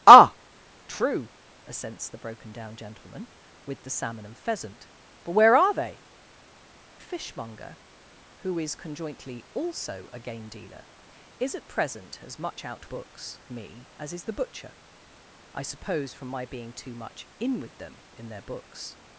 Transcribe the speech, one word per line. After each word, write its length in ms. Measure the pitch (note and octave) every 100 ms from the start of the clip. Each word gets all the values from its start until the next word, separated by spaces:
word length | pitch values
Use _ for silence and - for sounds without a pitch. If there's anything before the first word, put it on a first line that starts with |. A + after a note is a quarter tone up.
| -
"Ah! 280 | B3 C#3+ - - - - - -
true," 440 | - B3+ G#3+ G3+ - - -
assents 460 | - A#2+ A2+ A2+ -
the 80 | -
broken 340 | A2+ A2+ A2
down 240 | A2 A2
gentleman, 540 | A2 G#2+ A2 - A2+ B3 - - - -
"with 160 | C#3
the 80 | C3
salmon 340 | - B2 A2+
and 120 | G#2 A#2
pheasant. 520 | - A3 G#2 - - - - -
But 100 | -
where 220 | F#3 A3
are 200 | B3+ F#4+
they? 280 | E3 A#2 - - - - - - - - - - -
Fishmonger, 800 | - F4 - - A#2 A2 G#2+ D#3 - - - - - -
who 200 | F#3+ E3+
is, 180 | D#3 -
conjointly 680 | D#3+ D3 D#3 C#3+ C#3 A#2+ -
also 560 | B3 E4+ - - F#2+ F#2
a 60 | A#2+
game 280 | A#2+ A#2 A2
dealer, 380 | G#2+ G#2 - - - - - - -
is 140 | C4
at 140 | D#4 -
present 560 | - D3 G#2+ F#2 -
as 140 | - B2+
much 260 | D#3+ -
out 260 | B2+ A#2
books 560 | - C3 - - - - -
me 420 | A#2+ F2+ G#2+ B2 -
as 140 | D3
is 140 | F3 -
the 80 |
butcher; 420 | G#3+ C4 - - - - - - - - - - C#3
I 60 |
suppose, 520 | C#3 - - E3 C#3
from 140 | - B2+
my 160 | C3
being 300 | B2+ B2 A#2
too 220 | A#2 B2+ A#2
much 340 | A2 - - -
in 220 | B3+ A#3
with 160 | A#2 -
them 280 | E2+ - -
in 160 | - A2+
their 140 | G#2
books. 560 | - - - - - - -